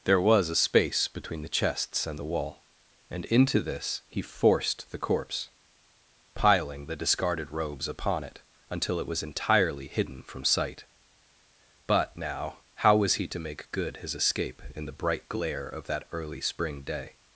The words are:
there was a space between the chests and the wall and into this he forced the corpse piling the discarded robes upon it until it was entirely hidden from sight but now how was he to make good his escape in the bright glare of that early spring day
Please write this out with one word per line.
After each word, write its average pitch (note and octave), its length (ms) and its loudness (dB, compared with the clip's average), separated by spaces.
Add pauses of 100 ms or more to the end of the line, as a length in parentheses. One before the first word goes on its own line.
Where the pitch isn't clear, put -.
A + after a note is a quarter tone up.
there F#2+ 180 6
was G2 280 6
a E2 60 -4
space - 520 2
between D#2+ 360 -8
the D#2 120 -6
chests - 520 -2
and D#2 100 -4
the D2 80 -6
wall D#2 380 -4 (480)
and F2+ 140 -4
into B2 360 6
this D2 480 -4
he F#2 140 -2
forced - 680 2
the D#2+ 60 -8
corpse - 540 -2 (840)
piling D2 540 2
the D#2 80 -4
discarded D#2 560 -2
robes D2+ 360 -4
upon D#2 360 -2
it - 180 -14 (300)
until F2+ 280 -2
it D#2+ 60 -2
was E2+ 160 -4
entirely D#2+ 640 0
hidden C#2+ 380 -2
from - 200 -10
sight - 420 0 (1000)
but - 320 0
now D2+ 400 -6 (180)
how G#2+ 200 8
was G2+ 200 4
he F2+ 120 -4
to - 100 -8
make D#2 340 -8
good E2+ 260 -4
his D#2+ 180 -8
escape - 480 -2 (120)
in D#2 100 -6
the D2 140 -10
bright E2 300 -2
glare D2+ 380 -4
of C#2+ 180 -8
that D2+ 260 -4
early D2+ 300 -6
spring D2+ 400 -4
day C#2+ 360 -8 (180)